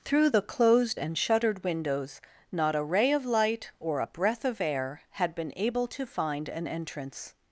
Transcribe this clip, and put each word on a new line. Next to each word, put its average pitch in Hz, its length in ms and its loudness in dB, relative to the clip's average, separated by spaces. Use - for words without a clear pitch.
Through 302 280 4
the 220 140 4
closed 233 580 4
and 156 200 -4
shuttered 220 460 0
windows 151 560 -2
not 156 240 0
a 151 80 0
ray 208 300 2
of 277 100 0
light 226 560 0
or 147 220 -2
a 117 80 0
breath 208 360 -2
of 247 160 -2
air 143 520 -2
had 170 240 -2
been 160 200 -6
able 240 340 -2
to 269 180 -6
find 151 420 -4
an 170 180 -6
entrance. 151 680 -8